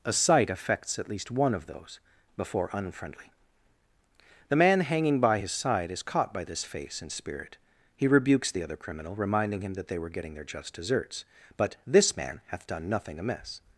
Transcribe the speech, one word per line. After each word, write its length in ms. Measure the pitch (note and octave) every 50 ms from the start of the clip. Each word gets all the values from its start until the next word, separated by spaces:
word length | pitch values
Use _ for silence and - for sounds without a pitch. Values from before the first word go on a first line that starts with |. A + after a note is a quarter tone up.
| _
A 100 | A#2 A2
sight 360 | - - - E3 C#3+ G#2+ -
affects 480 | F#2+ - - - G#2+ - - - -
at 120 | - - -
least 200 | G#2 G2 - -
one 240 | A#2+ B2+ C#3+ C3+ A2
of 140 | F2 D2+
those 320 | - D2 - - - - - _ _ _ _ _ _ _
before 340 | - F#2 - - G2+ F2 F#2 -
unfriendly. 580 | G2+ G2 F2+ E2 - F#2 D2+ - - - - _ _ _ _ _ _ _ _ _ _ _ _ _ _ _ _ _ _ _ _ - - _ _
The 60 | C#3+
man 260 | D3+ E3+ F#3 G3 F#3+
hanging 380 | E3+ C3 D#3+ D#3+ D#3+ D3+ C#3+ C3
by 200 | B2 A2+ G#2+
His 140 | G#2 G2 F2+
side 400 | - - - C3+ A#2 F#2+ F2 E2+
is 120 | F#2 -
caught 300 | - - - F3 B2+ -
by 120 | G#2+ F#2 E2+
this 200 | - E2 - -
face 360 | - - - C#2+ - - -
and 100 | D#2 D2+
spirit. 460 | - - _ D#2+ D2 C#2+ D#2 - - _ _ _ _ _ _ _ _
He 100 | _ C3+
rebukes 440 | C3+ C#3 C#3 B2+ C#3 C#3 B2+ - -
the 120 | - F#2
other 140 | E2 D#2 D#2
criminal, 380 | - - - E2 D#2 D#2 E2 G2
reminding 460 | G#2 G2+ G2 G#2 G#2+ G#2+ G#2+ G#2 F#2+
him 140 | G2+ G2 F#2+
that 140 | F#2+ F2+ -
they 100 | F#2+ E2+
were 100 | E2 E2
getting 260 | E2+ F#2+ D#2+ D#2+ D2+
their 100 | D2+ D2+
just 280 | - - D2+ C#2+ - -
deserts, 500 | - E2+ G2+ C3 A2 - - - - - _ _ - - - -
but 180 | - G#2+ G2+ - _ _
"This 320 | A#2+ C#3 G3+ G3+ - -
Man 240 | E2+ C#2+ C2 D2 - _
hath 180 | - - E2+ -
done 240 | - F#2 E2 E2 F#2
nothing 300 | A2 G2+ - - D2+ D#2+
amiss." 420 | F#2 A#2+ G#2+ D2+ - - - - _ _ _